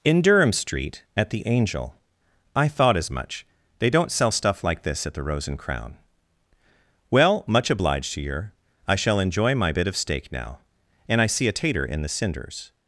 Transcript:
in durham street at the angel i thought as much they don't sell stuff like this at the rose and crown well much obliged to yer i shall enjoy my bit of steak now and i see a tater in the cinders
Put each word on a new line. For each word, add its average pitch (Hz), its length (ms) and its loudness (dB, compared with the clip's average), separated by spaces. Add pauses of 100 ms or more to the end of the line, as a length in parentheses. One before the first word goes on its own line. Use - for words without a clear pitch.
in 160 180 4
durham 185 300 6
street - 520 -6 (120)
at 107 140 0
the 110 160 -6
angel 104 500 0 (600)
i 143 120 2
thought 127 300 2
as 80 140 -4
much - 340 -10 (340)
they 117 100 2
don't 165 220 2
sell 117 200 2
stuff - 320 0
like 85 200 -2
this 73 220 -4
at 73 80 -6
the - 80 -8
rose 73 260 -4
and 71 120 -6
crown 57 380 -10 (1120)
well 170 340 4
much 117 240 2
obliged 80 460 0
to 76 60 -6
yer 71 320 -8 (340)
i 98 80 2
shall 101 240 2
enjoy 101 340 0
my 101 180 0
bit 87 180 0
of 95 100 -4
steak - 340 -6
now 60 280 -10 (480)
and 117 140 2
i 110 60 4
see 117 200 0
a 104 40 2
tater 107 320 -2
in 67 180 -4
the 76 60 -4
cinders - 640 -6 (160)